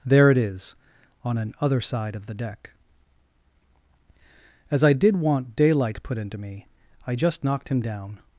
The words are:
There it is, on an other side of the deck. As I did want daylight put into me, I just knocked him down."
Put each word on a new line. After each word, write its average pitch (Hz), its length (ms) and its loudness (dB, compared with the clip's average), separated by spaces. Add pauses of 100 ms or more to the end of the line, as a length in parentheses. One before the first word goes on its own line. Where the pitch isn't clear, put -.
There 139 260 6
it 131 60 4
is, 98 380 -4 (480)
on 120 140 -4
an 110 240 -6
other 135 200 0
side 107 340 -6
of 104 100 -10
the 110 80 -12
deck. 107 380 -12 (2000)
As 139 120 2
I 147 100 6
did 190 240 4
want 139 380 -2
daylight 147 460 2
put 120 160 -6
into 104 200 -8
me, 101 300 -14 (400)
I 123 80 -2
just 160 280 -2
knocked 139 260 -2
him 131 120 0
down." 104 380 -8 (180)